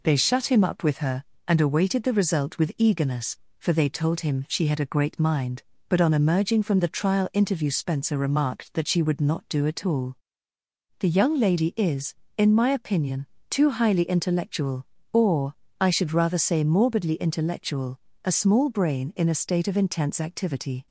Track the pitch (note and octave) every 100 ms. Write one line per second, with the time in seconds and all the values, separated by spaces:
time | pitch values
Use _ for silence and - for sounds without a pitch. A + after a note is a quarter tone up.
0 | - C#3+ - B3+ - A#3+ F3+ - D#3 C#3+
1 | C#3+ C3 - - - D#3+ D3 D3 F#3 B3+
2 | B3+ G#3+ F3 D#3 C#3 - D#3 - A3+ F3+
3 | C#3 B2 - - - _ - D#3+ D3 -
4 | D#3+ E3 D#3 C3+ C3+ - D3+ D3 C#3+ D3
5 | C#3+ - D#3 D3+ B2+ B2 _ - _ F3
6 | E3+ D3+ D3+ F3+ G3+ A3+ G3+ F#3+ E3+ -
7 | G3 G3 F#3 G3+ G3+ F3 D3 - - D3
8 | - C#3+ C#3 D3 C#3 B2+ - - D3+ F3
9 | D#3 C#3+ D3 E3 _ D3 D3 - G3 C#3
10 | B2+ - _ _ _ _ _ _ _ _
11 | F3+ F3 C4 D#4 G#3+ F3 D#3+ - F#3+ C#3
12 | C#3 - - - G#3+ G#3+ B3 C#4 - F3+
13 | C#3 C3+ C#3 - - - D4 A3+ A3+ F#3
14 | F3 F3+ F3+ F3 F3 - C#3 C3 - -
15 | _ A#3 A3 D#3 C#3 - - _ F#3+ -
16 | D#3+ D#3+ E3 F3 - D#3+ D3+ E3+ B3 A3
17 | F3 D#3+ F3 D#3+ D#3+ F3 - C#3 C3 C3
18 | - - F#3 - G3 G#3+ C#4+ G#3+ E3+ C3
19 | C3+ - E3 D#3+ - F3 F3 G3 F#3+ -
20 | D3 - D#3+ - F3+ C#3 C#3 B2+ -